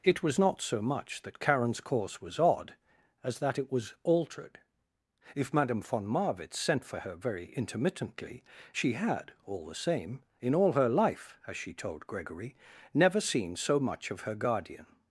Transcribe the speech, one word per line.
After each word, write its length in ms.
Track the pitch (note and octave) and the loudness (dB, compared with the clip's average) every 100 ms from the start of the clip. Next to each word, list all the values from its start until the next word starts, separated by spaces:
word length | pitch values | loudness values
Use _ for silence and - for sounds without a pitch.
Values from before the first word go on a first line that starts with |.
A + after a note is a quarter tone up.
It 200 | F#3+ E3+ | 4 4
was 160 | E3 C3+ | 2 4
not 220 | F#3+ - | 4 2
so 200 | - A2+ | -2 -2
much 400 | A2 C3+ - - | 0 -2 -6 -12
that 180 | G#2 - | -12 0
Karen's 400 | - C#3 A#2+ - | 4 4 4 0
course 420 | - B2 G2 - | 0 -2 -2 -8
was 180 | F2 F2 | -8 4
odd 360 | E3 G2+ D#2 - _ _ _ _ | 4 4 -4 -18 _ _ _ _
as 140 | B2+ A#2+ | -6 -2
that 220 | C#3+ C3+ | -2 0
it 120 | C3 | -2
was 240 | B2+ A2 - | -2 -4 -6
altered. 560 | - E3+ E3 - - - _ _ _ _ _ _ - C#3+ | 2 2 2 -10 -16 -20 _ _ _ _ _ _ -10 -6
If 160 | C3 | 0
Madame 300 | D3+ B2+ A2+ | 2 2 -2
von 260 | - A2+ G2+ | -2 -4 0
Marwitz 500 | C#3+ F#3+ F#2+ D2+ - | 0 0 -4 -8 -4
sent 280 | - C#3+ | 0 0
for 160 | - F2+ | -2 -10
her 160 | F#2+ F2 | -8 -6
very 360 | A#2+ F2+ F2 | -6 -6 -8
intermittently, 920 | - G#2 A2 D#3+ - A2+ - - B2+ _ - - | -6 -6 -2 -2 -2 -10 -8 -12 -14 _ -20 -12
she 200 | - D3 | -4 -2
had, 400 | C3 G#3+ C#3 - - | -2 -2 -4 -6 -20
all 220 | - F#2+ D#2 | -10 -8 -8
the 80 | |
same, 480 | - - D#3 E2 B2+ _ _ | -6 -4 -4 -4 -12 _ _
in 140 | B2 | 0
all 180 | D#3 G3 | 4 4
her 160 | C#3 B2 | 4 4
life, 500 | C#3 G#3+ B2 - - - | 4 2 0 -12 -18 -12
as 100 | F#2+ | -10
she 160 | F#2 | -10
told 340 | F2 G#2 D#2 - | -8 -8 -8 -10
Gregory, 480 | G2+ E2+ E2 A#2+ _ - - - | -10 -8 -10 -12 _ -20 -20 -2
never 280 | C#3 F3+ G3+ | 4 6 4
seen 360 | - C#3 F2 F2+ | 0 0 -2 -4
so 240 | - C#3+ | 2 2
much 300 | B2 D#2 - | 2 -2 -6
of 120 | G2 | -6
her 120 | - | -6
guardian. 520 | G#2+ B2 A2 D#2 - - _ _ | -2 0 0 -4 -16 -18 _ _